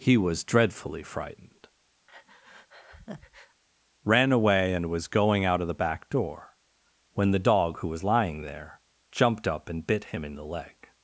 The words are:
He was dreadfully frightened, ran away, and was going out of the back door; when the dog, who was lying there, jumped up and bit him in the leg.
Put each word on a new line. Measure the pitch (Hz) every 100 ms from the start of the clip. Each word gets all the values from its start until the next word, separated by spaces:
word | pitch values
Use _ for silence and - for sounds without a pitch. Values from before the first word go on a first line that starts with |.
He | - 123
was | 90 82
dreadfully | - 117 110 - 76 76
frightened, | - - 73 - 90 _ - _ _ _ _ - _ _ - - _ - - - - - - - - _ _ _ _ _
ran | 107 113 135
away, | 127 107 98 92
and | 90 85
was | 85 80
going | 110 104 104 95
out | 87
of | 85
the | 82
back | 85 80 -
door; | 135 85 73 - _ _ _ _ _ _
when | - 98
the | 98
dog, | 107 104 85 -
who | 87
was | 80
lying | 95 117 98 76
there, | 73 76 78 - _ _ _
jumped | - 123 110 95
up | 78 -
and | 82 80
bit | 107 -
him | 85 76
in | 73
the |
leg. | 76 85 - _ - _